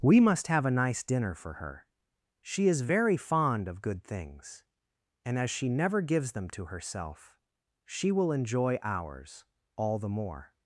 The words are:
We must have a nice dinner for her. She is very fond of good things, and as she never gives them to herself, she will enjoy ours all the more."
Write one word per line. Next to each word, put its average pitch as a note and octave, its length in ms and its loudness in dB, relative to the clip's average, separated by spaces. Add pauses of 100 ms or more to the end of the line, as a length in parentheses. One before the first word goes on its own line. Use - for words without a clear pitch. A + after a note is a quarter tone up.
We F3 160 10
must G#3+ 280 6
have D#3 180 2
a C3 60 2
nice B2+ 320 0
dinner A#2+ 320 0
for D#2+ 180 -10
her. C#2 320 -12 (560)
She - 260 0
is D#3+ 140 4
very F#3+ 360 2
fond C3+ 500 0
of F2+ 160 -10
good G2 200 -4
things, D2 600 -12 (600)
and B2 140 -2
as B2+ 140 -2
she - 180 -4
never F#3 320 0
gives D3+ 300 0
them F#2+ 200 -6
to F#2+ 140 -10
herself, E2 720 -10 (480)
she - 260 -2
will F#3 200 2
enjoy B2+ 500 0
ours D#2 640 -8 (300)
all A2 240 -2
the G#2 100 -4
more." G2 460 -6 (100)